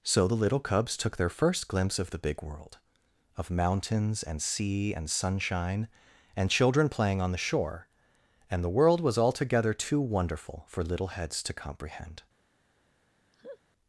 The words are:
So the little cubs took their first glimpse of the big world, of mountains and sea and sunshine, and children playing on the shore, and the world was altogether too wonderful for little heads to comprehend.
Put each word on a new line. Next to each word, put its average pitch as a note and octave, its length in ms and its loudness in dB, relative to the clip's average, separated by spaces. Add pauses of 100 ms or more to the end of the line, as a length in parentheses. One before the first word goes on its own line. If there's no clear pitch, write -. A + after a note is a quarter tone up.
So F#2 240 4
the A2 80 2
little A2 240 2
cubs A2 380 0
took - 200 -4
their F2 120 2
first - 380 0
glimpse F#2 320 0
of F#2 100 -4
the - 80 -8
big D2+ 240 -4
world, D2+ 380 -12 (580)
of F2+ 140 -4
mountains G2 720 2
and D#2 180 -6
sea G2+ 520 -2
and D#2 160 -6
sunshine, F#2+ 800 -2 (480)
and F#2+ 140 2
children C#3 400 4
playing G2 320 0
on F#2 100 0
the F2+ 60 -2
shore, F2 500 -4 (640)
and F2 140 0
the F2 60 0
world D#3+ 320 6
was B2 160 2
altogether A#2 560 2
too - 280 0
wonderful F2 680 -2
for - 160 -4
little F2 240 -2
heads E2+ 360 -6
to - 100 -8
comprehend. D2+ 720 -12 (1600)